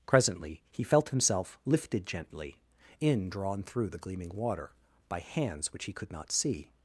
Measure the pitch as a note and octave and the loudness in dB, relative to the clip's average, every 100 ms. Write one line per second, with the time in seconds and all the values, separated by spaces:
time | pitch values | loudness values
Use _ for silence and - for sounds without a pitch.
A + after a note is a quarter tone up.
0 | - C3+ A#2+ F2 D#2 D#2+ _ - A#2+ D3+ | 8 6 6 0 -8 -10 _ -6 4 4
1 | D3+ C3+ - F#2+ F#2 - - D#3 - G#2+ | 6 0 2 2 -2 -6 0 0 2 -4
2 | F2+ - - D#2 D2 - _ _ - - | -2 -8 -8 -10 -10 -12 _ _ -20 0
3 | D3+ B2 F#2 G2 G2 G2+ F#2+ B2 G#2 F2 | 2 2 0 -2 -2 -2 -4 -2 -2 -4
4 | G2 F#2 F2 G2+ A#2 F2 C#2+ _ _ _ | -8 -6 -6 -4 -2 -2 -6 _ _ _
5 | _ F2 - - C3 D2+ - E2 - - | _ -8 -4 -2 -2 -2 -8 -6 -10 -8
6 | - D#2+ - - D3+ E2+ C#2 _ | -8 -10 -4 -2 0 -2 -6 _